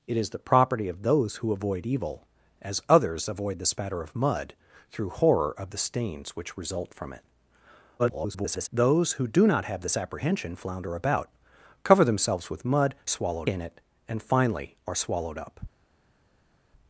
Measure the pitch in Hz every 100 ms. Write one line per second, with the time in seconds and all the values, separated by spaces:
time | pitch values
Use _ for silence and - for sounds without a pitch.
0 | - 113 104 - - 127 127 117 98 87
1 | 107 151 107 - 113 98 101 92 110 131
2 | 82 65 _ _ _ _ 98 101 - 160
3 | 101 82 - 95 101 87 90 - 98 90
4 | 78 113 139 90 69 - _ - _ -
5 | 98 - 165 104 73 - 92 - - 127
6 | 113 73 - - 87 - 80 92 87 -
7 | 71 62 _ _ _ _ _ - _ _
8 | 107 - 104 95 98 92 - 120 123 160
9 | 170 - 123 160 214 131 90 95 107 -
10 | 90 - 147 196 - 90 95 92 92 85
11 | 135 143 - _ _ _ - _ - 196
12 | 135 107 - 92 - 85 120 143 139 -
13 | - - 98 82 80 95 85 - _ _
14 | - 110 - 131 123 87 69 _ - 90
15 | - 90 82 76 - - - _ _ _
16 | _ _ _ _ _ _ _ _